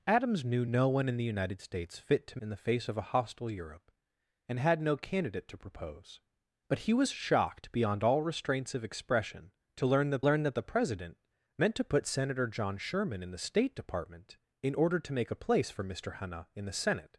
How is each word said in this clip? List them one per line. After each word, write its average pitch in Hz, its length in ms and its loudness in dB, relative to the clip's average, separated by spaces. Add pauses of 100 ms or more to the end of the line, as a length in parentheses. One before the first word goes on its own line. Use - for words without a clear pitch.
Adams 226 360 4
knew 120 220 2
no 123 240 4
one 135 220 2
in 120 80 0
the 117 120 0
United 95 300 -2
States - 400 -8
fit - 260 2
to - 140 -12
in 107 80 -8
the 107 80 -6
face 117 320 0
of 110 80 -4
a 104 160 -6
hostile 120 400 -2
Europe, 80 400 -12 (560)
and 123 100 -2
had 160 220 4
no 151 160 2
candidate 135 500 -4
to - 120 -14
propose; 85 640 -12 (480)
but 180 100 0
he 214 140 2
was 262 160 4
shocked - 600 0
beyond 104 320 0
all 131 200 4
restraints 139 520 -4
of 113 120 -6
expression 101 680 -2 (240)
to 127 100 0
learn 139 220 4
that 139 140 0
learn 147 200 4
that 143 140 0
the - 80 0
President 104 560 -2 (400)
meant 202 180 4
to 254 80 -2
put - 220 2
Senator 135 420 0
John 98 300 -2
Sherman 165 440 -4
in 90 100 -8
the 90 60 -10
State - 380 0
Department - 600 -8 (240)
in 135 120 -2
order 165 260 2
to 143 140 -6
make 120 180 -2
a - 100 -6
place 196 280 2
for - 140 -8
Mister 95 280 -8
Hanna 85 440 -10
in 101 80 -8
the 98 80 -6
Senate. - 360 -2 (100)